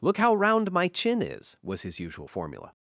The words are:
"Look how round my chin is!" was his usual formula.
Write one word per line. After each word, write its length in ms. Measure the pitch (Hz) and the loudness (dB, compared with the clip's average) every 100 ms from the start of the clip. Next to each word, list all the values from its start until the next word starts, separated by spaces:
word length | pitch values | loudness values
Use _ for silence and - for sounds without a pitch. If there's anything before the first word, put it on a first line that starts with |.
"Look 140 | 147 | 2
how 180 | 202 233 | 4 4
round 380 | 214 208 220 208 | 4 4 4 2
my 160 | 180 180 | 2 2
chin 340 | - 233 240 | 0 0 0
is!" 360 | 80 57 - - | -2 -6 -14 -12
was 200 | - 95 | -6 -6
his 180 | 95 87 | -6 -8
usual 300 | 85 - 71 | -10 -10 -10
formula. 480 | 95 80 52 50 _ _ | -8 -8 -10 -16 _ _